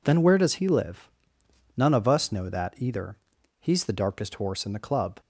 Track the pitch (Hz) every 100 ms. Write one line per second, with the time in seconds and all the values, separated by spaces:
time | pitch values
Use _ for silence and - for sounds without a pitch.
0 | - 165 170 190 175 - 190 143 82 92
1 | - _ _ _ _ _ _ - 139 135
2 | 110 147 - 101 92 92 90 - 123 101
3 | 92 104 _ _ _ _ - 175 - 98
4 | 98 - 104 - 98 98 104 104 - 139
5 | 92 101